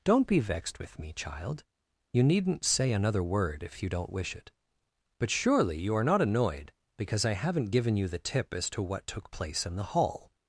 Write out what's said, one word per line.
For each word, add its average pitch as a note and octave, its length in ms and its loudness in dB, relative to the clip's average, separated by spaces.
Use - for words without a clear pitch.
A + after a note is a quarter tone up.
"Don't A#3+ 240 4
be F#3+ 120 4
vexed F#2 400 -4
with - 180 -12
me, D#2 160 -10
child. E2+ 500 -8
You B2 120 6
needn't F3+ 420 2
say C3 260 2
another G#2 300 2
word F2 400 0
if - 220 -10
you F#2+ 60 -2
don't F2 220 -4
wish F#2+ 240 -6
it; - 160 -20
but A#2 100 0
surely D3 500 2
you G2+ 160 0
are A2 80 2
not F#3 180 4
annoyed G2+ 500 0
because G#2+ 280 -2
I A2 80 2
haven't C3 380 -2
given A#2 260 2
you F#2+ 120 2
the E2+ 100 -6
tip - 360 -4
as F2+ 180 -6
to G#2+ 100 -4
what F#2+ 240 -4
took - 260 -10
place - 340 -6
in F2+ 100 -6
the G2 80 -4
hall?" - 480 -2